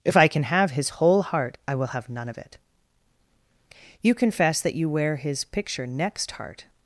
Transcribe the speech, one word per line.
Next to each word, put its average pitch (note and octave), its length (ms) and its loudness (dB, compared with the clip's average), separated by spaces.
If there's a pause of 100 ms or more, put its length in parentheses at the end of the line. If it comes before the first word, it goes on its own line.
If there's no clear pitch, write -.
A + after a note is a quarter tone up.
If F3 140 4
I D#3+ 100 8
can D#3 160 0
have E3 280 2
his C3 180 -2
whole F3+ 320 4
heart C#3+ 360 -4 (100)
I C#3 80 -2
will C3 120 -2
have B2 220 -8
none A#2+ 200 -8
of A2+ 80 -10
it. - 200 -18 (1400)
You A#3+ 140 4
confess F3 460 2
that - 140 -2
you D#3+ 140 0
wear D3+ 280 0
his C#3 260 -4
picture - 420 -6
next C#3 460 -4
heart. - 340 -16 (200)